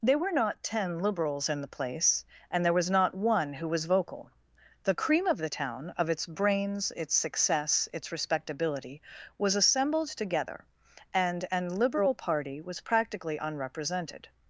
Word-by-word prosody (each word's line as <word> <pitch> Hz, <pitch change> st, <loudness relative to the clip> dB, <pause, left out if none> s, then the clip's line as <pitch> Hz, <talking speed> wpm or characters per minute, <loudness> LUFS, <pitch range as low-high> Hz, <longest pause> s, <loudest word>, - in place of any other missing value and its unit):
There 265 Hz, +5 st, +5 dB
were 365 Hz, +6 st, -1 dB
not 230 Hz, -, 0 dB
ten 195 Hz, -6 st, -2 dB
Liberals 165 Hz, -7 st, -1 dB
in 150 Hz, -2 st, -2 dB
the 140 Hz, -, -8 dB
place, 130 Hz, +5 st, +2 dB, 0.2 s
and 175 Hz, 0 st, 0 dB
there 170 Hz, -, +5 dB
was 180 Hz, 0 st, +2 dB
not 190 Hz, -1 st, +4 dB
one 195 Hz, -7 st, +1 dB
who 165 Hz, +4 st, -6 dB
was 160 Hz, 0 st, -1 dB
vocal. 185 Hz, +1 st, -1 dB, 0.5 s
The 195 Hz, -3 st, +2 dB
cream 330 Hz, -, +2 dB
of 335 Hz, -, +3 dB
the 160 Hz, -, -3 dB
town, 145 Hz, +2 st, -5 dB
of 170 Hz, -1 st, 0 dB
its 165 Hz, -, -1 dB
brains, 200 Hz, +3 st, 0 dB
its 160 Hz, -3 st, -4 dB
success, 155 Hz, -1 st, +3 dB
its 165 Hz, -5 st, -7 dB
respectability, 155 Hz, -3 st, -3 dB, 0.4 s
was 200 Hz, -1 st, +2 dB
assembled 285 Hz, +9 st, +5 dB
together, 215 Hz, -11 st, -4 dB, 0.5 s
and 180 Hz, -1 st, +1 dB
an 180 Hz, -1 st, -1 dB
Liberal 250 Hz, 0 st, +3 dB
party 145 Hz, -, -3 dB
was 180 Hz, +1 st, -8 dB
practically 210 Hz, -9 st, -1 dB
unrepresented. 155 Hz, +3 st, -5 dB
175 Hz, 155 wpm, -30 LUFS, 155-205 Hz, 0.5 s, There